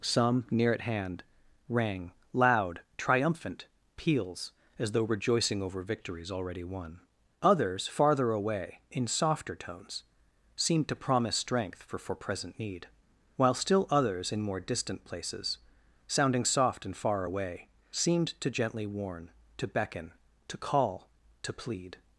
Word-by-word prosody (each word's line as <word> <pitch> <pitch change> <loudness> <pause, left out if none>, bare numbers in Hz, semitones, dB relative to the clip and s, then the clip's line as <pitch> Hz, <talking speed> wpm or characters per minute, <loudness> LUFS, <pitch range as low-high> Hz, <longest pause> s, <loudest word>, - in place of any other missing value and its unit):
Some, 120 -1 +3
near 115 +1 +4
at - - -3
hand, 100 -7 -4 0.5
rang 105 -7 -1 0.2
loud, 115 -9 +5 0.2
triumphant, 155 +6 +1 0.3
peals 120 - -1 0.3
as 110 -3 -2
though 115 - +3
rejoicing 110 -1 +2
over 95 0 -5
victories 90 -3 -7
already 90 -1 -6
won; 90 -1 -10 0.4
others, 95 +1 +5
farther 145 -6 +4
away, 105 -3 -3
in 125 - -2
softer 155 +7 +1
tones, - - -10 0.5
seemed 160 - +3
to - - -2
promise 125 -4 +2
strength 120 -7 -1
for - - -9
for - - -6
present 90 - -6
need; 100 -6 -8 0.5
while 130 -1 +6
still 195 +9 +4
others, 110 -11 +3
in 110 -1 -2
more 100 -3 -3
distant 115 +6 -3
places, - - -4 0.5
sounding 130 -4 +3
soft 125 -4 +4
and 95 -2 -8
far 100 -4 0
away, 90 0 -5 0.2
seemed 170 -2 +2
to 140 - 0
gently 115 -4 -2
warn, 95 -5 -7 0.3
to - - -3
beckon, - - -4 0.3
to - - -7
call, - - 0 0.3
to - - -4
plead. 90 -1 -9
110 Hz, 140 wpm, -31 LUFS, 95-125 Hz, 0.5 s, while